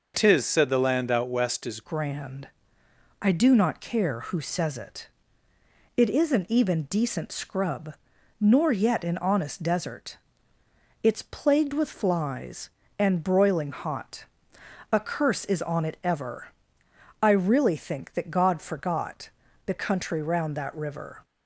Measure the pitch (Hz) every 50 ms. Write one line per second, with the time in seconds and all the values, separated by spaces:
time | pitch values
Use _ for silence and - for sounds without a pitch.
0 | _ _ - - - 214 185 139 120 - - 165 147 127 135 131 131 131 127 127
1 | 123 120 120 120 123 127 123 123 123 120 - - - 123 104 107 _ - 165 156
2 | 151 143 143 143 143 135 131 139 139 - _ _ _ _ _ _ _ _ _ _
3 | _ _ _ _ - 196 180 160 220 262 269 220 185 156 - - - - - 226
4 | 196 151 120 117 - - - 165 139 - - - 165 151 139 127 101 - _ -
5 | - - _ _ _ _ _ _ _ _ _ _ _ _ _ _ _ _ _ -
6 | 240 208 185 285 339 294 302 196 180 - 226 247 240 185 175 160 143 - - 208
7 | 233 - - - 151 - - - - - - 185 196 175 139 117 139 156 - _
8 | _ _ _ _ _ _ _ _ 214 208 233 277 339 320 240 185 202 233 240 -
9 | - 170 170 - - 190 202 202 156 143 - - 156 165 175 175 - 131 113 -
10 | _ - - _ _ _ _ _ _ _ _ _ _ _ _ _ _ _ _ _
11 | - 226 214 - - _ - - - 294 285 302 311 285 277 294 311 - - -
12 | - 185 175 170 156 139 131 123 127 123 117 - - - _ _ _ _ _ -
13 | 202 196 185 170 151 185 185 190 202 202 190 165 147 143 - - - 165 143 117
14 | - _ - - - _ _ _ _ _ _ - - - - - - _ - 208
15 | 214 - - - 302 277 202 - - - 196 156 160 160 170 165 156 160 - _
16 | - 180 170 147 135 123 120 - - - _ _ _ _ _ _ _ _ _ _
17 | - - _ _ - 214 208 196 175 190 233 285 294 208 160 143 - - 165 135
18 | - - _ 180 - - 156 185 180 185 180 156 - - 160 147 - 185 170 151
19 | - - - _ - - _ _ _ _ _ _ _ - 185 - - - 196 180
20 | - - 170 156 151 156 170 170 160 156 147 147 139 135 - 156 151 147 143 -
21 | - - - - _ _ _ _ _